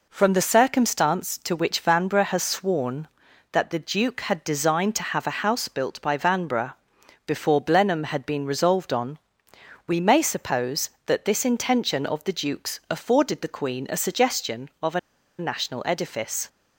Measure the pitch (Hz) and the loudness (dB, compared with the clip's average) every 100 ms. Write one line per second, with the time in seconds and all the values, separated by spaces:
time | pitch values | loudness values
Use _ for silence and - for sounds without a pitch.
0 | _ - 196 185 - 220 240 - 233 - | _ 2 4 4 4 6 6 4 0 2
1 | 151 175 - - - 165 165 - - 170 | 2 2 -4 -8 -6 -2 -2 0 2 2
2 | 185 202 196 180 - - 190 170 123 135 | 4 2 2 0 -2 -2 0 0 0 -4
3 | 156 _ _ _ _ - - 165 - 196 | -10 _ _ _ _ -2 -2 -6 -4 -2
4 | 254 - - 180 - 143 160 160 202 220 | -2 -2 -4 -4 -2 0 2 2 0 -2
5 | - 156 147 - 202 220 - - 127 - | -4 -4 -4 -2 0 0 -4 -4 -6 -4
6 | 147 143 175 185 165 120 123 - _ _ | -4 0 2 0 0 -2 -2 -10 _ _
7 | - _ - 151 - 147 143 170 202 165 | -20 _ -6 -2 2 2 4 4 4 0
8 | 151 147 131 147 139 139 170 190 - 123 | -2 -6 -4 -4 -2 2 2 2 0 -4
9 | 120 151 _ _ _ - - - - 170 | -4 -10 _ _ _ -20 -20 -18 -4 0
10 | 180 294 311 - - 127 123 151 - _ | 4 4 2 -4 -2 -2 -2 -4 -6 _
11 | - 123 - 208 254 240 - 247 - 139 | -2 0 0 0 0 0 2 0 0 -2
12 | 143 151 - 175 147 139 - - _ 160 | -2 -4 -4 -4 -4 -4 -8 -10 _ -8
13 | - 254 285 170 165 - 139 127 135 151 | 2 4 4 -2 -6 -4 -4 -4 -6 -4
14 | - - 247 - - 113 135 _ 160 175 | -4 2 2 2 -6 -10 -12 _ -2 -2
15 | _ _ _ - 160 117 - 123 - 175 | _ _ _ -8 -6 -4 -6 -4 -4 -4
16 | 170 113 110 - - _ _ | -4 -6 -6 -6 -8 _ _